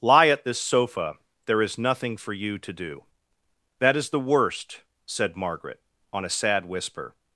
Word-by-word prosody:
Lie 145 +7 +9
at 145 - +3
this 120 -1 -3
sofa 125 0 0 0.3
there 110 - +2
is 105 - -1
nothing 125 -1 -1
for 105 +2 -8
you 100 +1 -5
to 95 - -11
do." 85 -6 -11 0.7
"That 130 +2 +6
is 150 - -2
the 150 - 0
worst," 140 +2 0 0.2
said - - -2
Margaret, - - -7 0.3
on - - -4
a - - -7
sad 100 -3 +1
whisper. 90 0 -8
115 Hz, 170 wpm, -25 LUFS, 100-130 Hz, 0.7 s, Lie